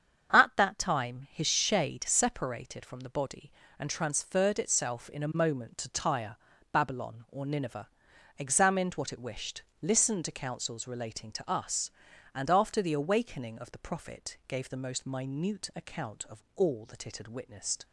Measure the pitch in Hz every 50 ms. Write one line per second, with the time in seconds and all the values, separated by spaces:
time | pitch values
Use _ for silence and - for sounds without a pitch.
0 | _ _ _ _ _ _ - 233 262 254 _ - 202 190 196 - - 196 160 139
1 | 120 123 123 127 139 - - - 160 - - - - - 220 190 147 127 127 127
2 | - - - - 240 240 - - - 131 120 - 127 - - 120 - - - 127
3 | 127 127 _ 147 139 127 - - - 143 _ - - - - - 143 147 - -
4 | 170 151 147 - - - - 185 190 202 208 - - - - - 143 123 123 117
5 | - - - 147 147 151 160 165 165 160 147 127 117 - - - - - - -
6 | - 170 143 123 110 101 113 _ _ _ - _ _ _ - 151 147 - 131 123
7 | 113 113 110 117 117 _ - 139 139 139 147 147 135 117 - 107 98 _ _ _
8 | _ _ - - - - _ - 147 127 - - 196 190 190 190 185 180 - -
9 | 139 - - - 120 120 101 - - - - - - _ _ _ - 160 202 -
10 | - - 220 180 147 - - - 139 127 123 104 - - 120 113 - 127 123 120
11 | 120 113 107 - - 110 - - - - 185 151 - - - - - - _ -
12 | - - - - - - _ 135 135 147 175 196 214 - - 220 190 170 151 143
13 | 143 165 202 233 240 - - 147 123 113 113 117 - - - - - - 175 160
14 | - - - - _ - - _ _ - 135 131 131 - - 131 135 127 127 -
15 | - 135 131 131 131 135 135 147 165 202 214 190 - - _ 165 - - - -
16 | 143 110 104 - - - 107 - _ _ _ - 196 165 127 107 110 - - -
17 | - - - - 104 107 113 127 - - 104 95 - - - - - _